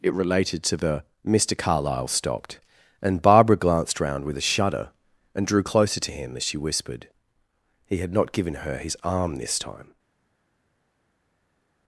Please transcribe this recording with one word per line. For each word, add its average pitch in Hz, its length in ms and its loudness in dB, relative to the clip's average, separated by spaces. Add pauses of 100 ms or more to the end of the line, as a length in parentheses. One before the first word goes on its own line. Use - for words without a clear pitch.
"It 90 120 0
related 92 520 0
to - 120 -2
the" 76 260 -2 (220)
Mister 107 320 2
Carlyle 71 500 -2
stopped, - 540 -6 (400)
and 95 220 0
Barbara 107 340 10
glanced 85 420 0
round 71 240 -2
with 71 140 -6
a - 140 -4
shudder, 78 400 -2 (440)
and 98 100 -2
drew 101 180 2
closer 107 360 2
to - 140 -6
him 64 240 -10
as 62 60 -8
she - 140 -6
whispered. 73 520 -6 (760)
He 98 120 -4
had 87 160 -6
not 98 200 0
given 85 220 -4
her 67 220 -6
his 80 260 -8
arm 87 340 -2
this 60 220 -6
time. - 340 -12 (1900)